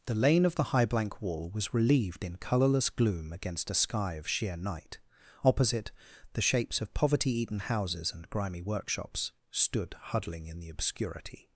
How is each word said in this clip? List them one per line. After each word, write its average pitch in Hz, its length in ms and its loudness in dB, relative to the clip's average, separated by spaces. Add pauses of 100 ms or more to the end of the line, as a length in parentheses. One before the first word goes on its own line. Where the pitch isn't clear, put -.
The 117 80 -2
lane 151 300 6
of 170 100 2
the 151 80 2
high 127 220 4
blank 110 360 -2
wall 85 280 -4
was 101 240 -4
relieved 117 500 4
in 90 140 -8
colourless 135 520 2
gloom 90 420 0
against 87 380 -6
a 95 60 -4
sky 98 400 0
of 78 120 -8
sheer 92 300 -2
night. 87 420 -8 (440)
Opposite, 123 480 4 (420)
the 110 80 -2
shapes - 400 0
of 107 120 -6
poverty 139 380 2
eaten 117 280 -2
houses 92 520 -2
and 85 180 -12
grimy 95 320 -4
workshops - 720 -4 (200)
stood - 420 -2
huddling 82 540 -4
in 82 120 -10
the 85 100 -10
obscurity. - 880 -6